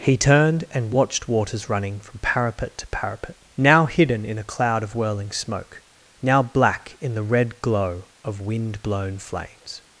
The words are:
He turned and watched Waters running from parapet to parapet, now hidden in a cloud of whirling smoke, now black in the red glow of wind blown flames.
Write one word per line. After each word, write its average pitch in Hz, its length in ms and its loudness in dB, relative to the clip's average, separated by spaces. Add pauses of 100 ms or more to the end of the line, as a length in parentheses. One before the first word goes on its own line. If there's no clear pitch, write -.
He 135 160 4
turned 156 540 6
and 117 200 -2
watched 123 360 0
Waters 110 420 -2
running 101 300 -4
from - 220 -16
parapet - 580 -2
to - 80 -14
parapet, - 480 -8 (200)
now 151 300 6
hidden 123 400 2
in 110 140 -6
a 104 40 -8
cloud 113 380 0
of 107 140 -8
whirling 104 360 -2
smoke, - 520 -8 (400)
now 131 180 4
black 120 600 0
in 127 120 -4
the 110 80 -4
red 117 400 0
glow 95 440 0 (180)
of 101 180 -8
wind 110 400 -4
blown 98 380 -4
flames. - 640 -12 (160)